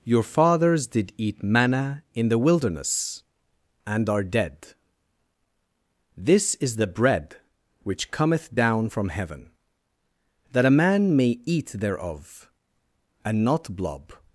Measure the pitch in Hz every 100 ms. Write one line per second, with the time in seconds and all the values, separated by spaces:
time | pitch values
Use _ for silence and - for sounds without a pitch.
0 | - 117 110 - 165 170 170 165 127 117
1 | 98 - 107 101 101 117 123 131 139 143
2 | _ - 113 117 139 170 123 78 65 -
3 | - - _ _ _ _ _ _ 107 107
4 | 107 104 95 113 85 - - _ _ _
5 | _ _ _ _ _ _ _ _ _ _
6 | _ - 98 202 - - 135 110 101 85
7 | 123 98 73 - _ _ _ _ 101 92
8 | - - 156 160 - 117 117 113 113 -
9 | 98 82 87 71 - _ _ _ _ _
10 | _ _ _ _ _ 123 127 143 175 202
11 | 196 143 123 120 - 170 - 104 104 95
12 | 87 76 71 - - _ _ _ _ _
13 | _ _ 107 110 113 160 - 92 87 71
14 | 73 - _